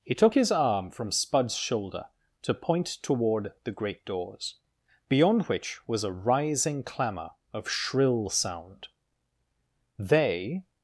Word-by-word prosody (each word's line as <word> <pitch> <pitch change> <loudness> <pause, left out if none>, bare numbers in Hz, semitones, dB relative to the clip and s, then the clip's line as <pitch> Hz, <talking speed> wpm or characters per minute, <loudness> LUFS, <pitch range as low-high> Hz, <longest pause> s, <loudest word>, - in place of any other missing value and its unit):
He - - -2
took 220 0 +6
his 250 -5 +4
arm 95 - +2
from 110 -5 -8
Spud's 125 -7 +2
shoulder 100 -6 -3 0.4
to - - 0
point 170 +1 -1
toward 110 -6 -1
the 120 - -4
great 100 -1 -6
doors, 90 -1 -6 0.5
beyond 180 +10 +5
which - - -4
was 110 -2 -1
a 95 - -3
rising 135 - +1
clamor 115 -9 -4 0.2
of - - -9
shrill 125 -7 +1
sound. 90 +3 -2 1.1
"They 150 - +1
120 Hz, 125 wpm, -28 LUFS, 100-150 Hz, 1.1 s, took